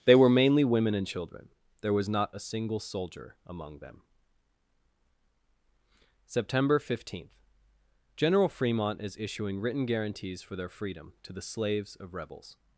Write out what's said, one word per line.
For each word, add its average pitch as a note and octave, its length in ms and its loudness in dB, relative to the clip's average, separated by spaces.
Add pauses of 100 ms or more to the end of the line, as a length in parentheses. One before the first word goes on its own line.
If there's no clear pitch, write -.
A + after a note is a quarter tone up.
They B2+ 100 10
were C3 140 8
mainly C#3 340 6
women A2+ 320 2
and G2 100 -2
children; - 440 -10 (340)
there G#2 100 2
was G2+ 160 0
not G#2 240 0
a G2+ 60 -12
single A2 400 -4
soldier F2+ 560 -10 (100)
among D#2 340 -12
them. B1 220 -18 (2250)
September C3+ 540 2
fifteenth. - 560 -8 (840)
General F3+ 320 4
Fremont A2 500 0
is G2+ 180 -8
issuing G2+ 420 -6
written B2 260 -2
guarantees G#2+ 560 -4
for - 140 -12
their F2+ 140 -6
freedom F2+ 540 -10
to - 100 -16
the F2+ 80 -10
slaves G#2 560 -4
of F#2 180 -16
Rebels. D2+ 440 -14 (180)